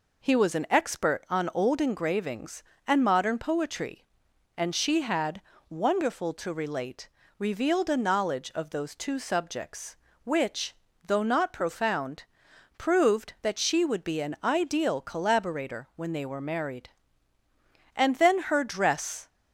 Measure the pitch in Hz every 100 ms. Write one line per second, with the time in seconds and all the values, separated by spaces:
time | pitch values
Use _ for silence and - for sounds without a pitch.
0 | _ _ - 254 190 160 - 269 - -
1 | 165 135 - 185 175 - 208 294 285 196
2 | 160 196 165 117 - - _ _ - 285
3 | 233 185 202 233 - 330 320 - 151 -
4 | _ _ _ _ _ - 170 - - 320
5 | 254 170 156 180 _ - _ 160 226 381
6 | 277 - 170 160 190 156 151 147 127 -
7 | - _ _ _ 208 196 277 359 349 285
8 | 202 196 190 131 - - 151 151 147 -
9 | - 269 - 175 165 123 - - - -
10 | _ _ - 320 233 - - _ _ _
11 | - 208 214 262 359 - 170 - 226 175
12 | 135 151 - _ _ - _ - - 359
13 | 262 220 - - 220 208 - 320 339 202
14 | 165 156 147 151 220 320 330 294 302 139
15 | - 165 190 226 190 156 135 117 127 -
16 | 165 160 135 139 143 165 147 123 - _
17 | _ _ _ _ _ _ _ _ _ -
18 | 269 262 339 381 - 294 254 185 185 -
19 | - - - _ _